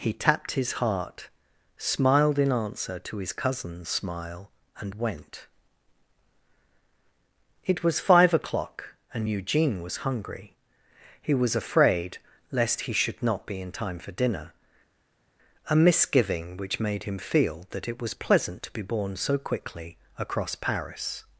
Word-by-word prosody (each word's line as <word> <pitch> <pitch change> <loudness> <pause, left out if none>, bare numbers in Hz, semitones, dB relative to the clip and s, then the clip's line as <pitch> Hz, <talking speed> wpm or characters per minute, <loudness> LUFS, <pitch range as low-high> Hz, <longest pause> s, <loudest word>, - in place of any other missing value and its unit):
He 110 - -1
tapped 150 +5 +2
his 130 -4 0
heart, 100 -7 -3 0.5
smiled 145 +2 +4
in 140 -1 +4
answer 110 -5 -3
to 95 +4 -9
his 95 -1 -3
cousin's 130 - -4
smile, 85 +1 -5 0.3
and 100 -1 -7
went. 110 -2 -6 2.2
It 185 -2 0
was 170 -2 +3
five 180 -2 +8
o'clock, 160 - -2 0.2
and 110 -2 -3
Eugene 105 - +1
was 90 +1 -6
hungry; 105 -6 -5 0.7
he 150 - 0
was 125 -4 +2
afraid 90 +1 +3 0.3
lest - - +2
he - - -4
should - - 0
not - - -1
be 100 -2 -5
in 90 -1 -8
time 95 -4 -5
for 85 - -11
dinner, 120 +3 -2 1.2
a - - +4
misgiving 115 - +4
which 100 0 -3
made 105 -2 -2
him 100 -2 -4
feel 85 -1 0
that 100 +4 -6
it 120 - -5
was 115 -4 -4
pleasant - - +1
to - - -9
be - - -5
borne 100 -1 -3
so 140 +9 +1
quickly 85 -10 -7 0.2
across - - -3
Paris. - - -4
105 Hz, 140 wpm, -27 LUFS, 95-130 Hz, 2.2 s, five